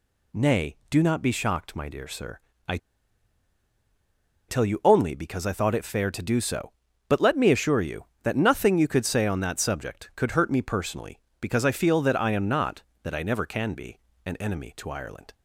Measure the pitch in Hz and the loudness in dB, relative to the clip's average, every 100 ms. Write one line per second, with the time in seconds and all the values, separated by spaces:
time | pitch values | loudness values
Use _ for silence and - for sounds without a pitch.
0 | _ _ _ 110 143 110 76 - _ 147 | _ _ _ 0 2 2 0 -8 _ 2
1 | 165 156 131 110 117 87 - 85 73 67 | 2 2 -2 0 -2 -2 -4 -10 -10 -12
2 | 67 - 62 - _ _ - 90 _ _ | -14 -12 -12 -14 _ _ -8 -8 _ _
3 | _ _ _ _ _ _ _ _ _ _ | _ _ _ _ _ _ _ _ _ _
4 | _ _ _ _ _ 131 107 104 185 208 | _ _ _ _ _ 0 0 2 6 6
5 | 90 69 82 92 98 92 107 113 - 107 | 4 -4 -8 -4 -4 0 0 0 -4 -2
6 | 98 - 87 120 - - - _ _ _ | -2 -4 -2 -2 0 -6 -8 _ _ _
7 | _ 143 220 302 233 123 - 135 80 55 | _ 4 4 4 4 4 4 0 0 -6
8 | - _ 117 123 208 277 208 180 151 139 | -14 _ -2 4 4 4 4 4 4 2
9 | - 123 107 95 92 87 - 90 67 - | 2 0 2 0 -2 -2 -2 -2 -6 -14
10 | - - 123 127 170 135 - 107 87 65 | -20 -6 -2 0 2 0 0 -4 -4 -10
11 | 52 - _ _ 98 120 135 131 170 160 | -14 -18 _ _ -2 0 0 2 2 4
12 | 135 117 110 104 98 147 76 - _ _ | 2 2 2 0 0 0 -2 -6 _ _
13 | - - 87 113 87 110 110 73 62 - | -8 -6 -2 -2 -2 -4 -4 -6 -12 -16
14 | _ _ 95 87 107 85 60 - - 71 | _ _ -10 -6 -4 -6 -8 -12 -10 -10
15 | 55 50 - _ | -12 -16 -20 _